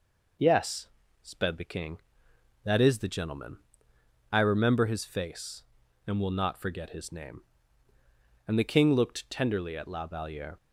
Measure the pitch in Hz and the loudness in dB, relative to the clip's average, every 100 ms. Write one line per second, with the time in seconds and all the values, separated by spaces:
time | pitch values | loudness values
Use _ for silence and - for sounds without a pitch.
0 | _ _ _ _ 147 143 - - - _ | _ _ _ _ 4 4 2 -10 -12 _
1 | _ _ - - 92 85 87 - 80 82 | _ _ -20 -2 -2 -2 -8 -6 -6 -10
2 | _ _ _ _ _ _ 104 107 131 117 | _ _ _ _ _ _ 0 4 4 2
3 | 101 - 82 73 58 - _ _ _ _ | -6 -6 -6 -8 -12 -16 _ _ _ _
4 | _ _ _ 107 104 104 117 120 110 110 | _ _ _ 4 4 4 4 4 2 0
5 | - - 85 - - - _ _ _ _ | -4 -6 -6 -8 -14 -16 _ _ _ _
6 | - 101 98 95 95 - 98 87 80 80 | -4 -2 0 0 -2 -2 -8 -6 -10 -12
7 | - 82 71 - _ _ _ _ _ _ | -12 -12 -12 -16 _ _ _ _ _ _
8 | _ _ _ _ - 110 110 151 151 131 | _ _ _ _ -2 0 4 4 6 4
9 | 117 - - - 127 101 85 80 78 87 | 2 -2 -12 -4 -2 -2 -4 -8 -8 -8
10 | 80 82 78 76 71 - _ | -8 -8 -8 -8 -12 -14 _